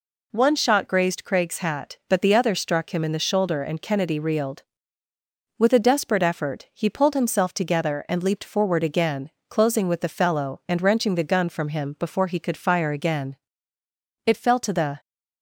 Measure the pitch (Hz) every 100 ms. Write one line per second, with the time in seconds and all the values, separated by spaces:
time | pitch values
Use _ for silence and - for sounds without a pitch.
0 | _ _ _ 214 269 302 - 208 - 185
1 | 185 - - 185 175 - 170 143 - -
2 | _ 185 196 208 247 185 - 165 - 170
3 | 156 160 - 190 185 151 139 160 - 208
4 | 175 151 156 156 135 135 _ _ _ _
5 | _ _ _ _ _ _ 226 247 233 285
6 | - 202 175 170 143 - - _ 214 -
7 | 294 285 240 - 185 - 170 170 156 147
8 | - 175 185 202 - 208 208 170 160 160
9 | 165 139 139 _ _ - 226 226 185 175
10 | 165 - 175 151 139 135 - 175 190 220
11 | 220 175 156 185 175 - 151 151 143 147
12 | 165 - 185 170 - 165 - 175 156 147
13 | 165 156 135 139 _ _ _ _ _ _
14 | _ _ - 226 247 247 - 175 151 143
15 | _ _ _ _